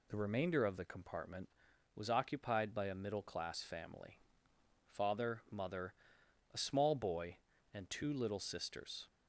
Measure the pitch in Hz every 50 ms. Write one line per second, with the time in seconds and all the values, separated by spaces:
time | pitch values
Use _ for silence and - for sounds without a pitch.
0 | _ _ - 104 104 101 107 123 156 180 165 143 113 101 95 95 90 - - 95
1 | 85 - - 85 80 87 87 92 90 _ _ _ - - - _ _ _ _ -
2 | 107 110 117 123 135 - 147 139 - 120 117 110 110 107 107 107 98 98 95 95
3 | 98 101 104 104 98 - - 87 82 82 80 - - - - 82 85 82 85 -
4 | - - - - _ _ _ _ _ _ _ _ _ _ _ _ _ _ - -
5 | 104 101 104 104 120 117 113 113 - - 107 101 95 92 98 92 92 90 - _
6 | - - - - - _ _ _ _ _ - - - - - 139 143 151 156 127
7 | 113 98 85 85 85 87 87 - _ _ _ _ _ _ - 104 95 - - -
8 | - 147 147 135 120 107 104 98 - - - 87 - - - - - - - -
9 | - - _ _ _